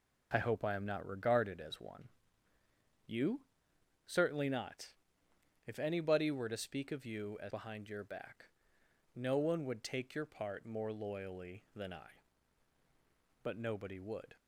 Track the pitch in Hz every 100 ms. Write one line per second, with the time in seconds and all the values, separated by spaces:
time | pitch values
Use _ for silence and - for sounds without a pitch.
0 | _ _ _ 113 113 110 107 101 101 98
1 | 85 98 117 120 104 85 78 - 52 50
2 | - _ _ _ _ _ _ _ _ _
3 | - 113 156 277 - _ _ _ _ _
4 | - - 160 147 139 131 101 - - -
5 | _ _ _ _ _ _ - 113 151 170
6 | 156 156 151 139 113 110 - 139 135 -
7 | 117 110 104 104 98 107 110 107 104 104
8 | 98 92 - - - _ _ _ _ _
9 | _ 127 127 135 156 170 135 113 - 127
10 | 127 151 151 - 107 98 117 110 110 107
11 | 104 98 95 92 90 92 _ 107 95 82
12 | 55 - _ _ _ _ _ _ _ _
13 | _ _ _ _ 123 101 113 104 98 95
14 | 98 107 - -